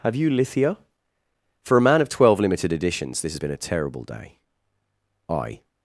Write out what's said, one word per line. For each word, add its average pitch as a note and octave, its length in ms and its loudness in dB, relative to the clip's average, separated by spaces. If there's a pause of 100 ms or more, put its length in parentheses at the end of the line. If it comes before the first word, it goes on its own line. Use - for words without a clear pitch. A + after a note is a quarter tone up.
Have A2 120 -2
you D#3 160 0
lithia? C3+ 460 0 (840)
For B2 140 4
a B2 40 6
man C#3+ 200 4
of C#3 80 -2
twelve A2 300 6
limited F#2 340 0
editions D#2 480 -4
this D#2+ 120 -8
has D2+ 100 -10
been C#2+ 120 -6
a C#2+ 60 -8
terrible C#2 480 -6
day." - 340 -16 (880)
I A#1+ 400 -8 (180)